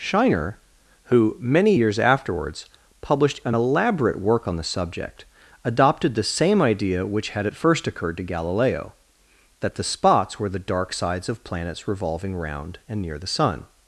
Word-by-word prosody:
Scheiner, - - +2 0.5
who, 115 -3 +4
many 170 - +4
years 110 - +3
afterwards, 130 +4 +1 0.3
published 145 -1 +1
an 120 -2 0
elaborate 140 - +2
work 115 +4 +1
on 85 - -2
the 80 - -6
subject, 85 +2 -6 0.4
adopted 135 +4 +3
the 110 - 0
same 195 - +3
idea 95 -5 +1
which 105 +1 -3
had 105 -1 -3
at 105 - -2
first 165 0 +2
occurred 85 -1 -4
to 95 - -7
Galileo 90 +8 -2 0.7
that - - -4
the - - -5
spots - - +3
were 105 - -2
the 100 - -5
dark 90 -1 -4
sides 90 0 -3
of 120 -1 -6
planets 85 -2 -8
revolving 95 -2 -4
round 80 -1 -8
and 105 -2 -5
near 80 -5 -7
the - - -13
sun. - - 0
105 Hz, 165 wpm, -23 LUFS, 90-125 Hz, 0.7 s, who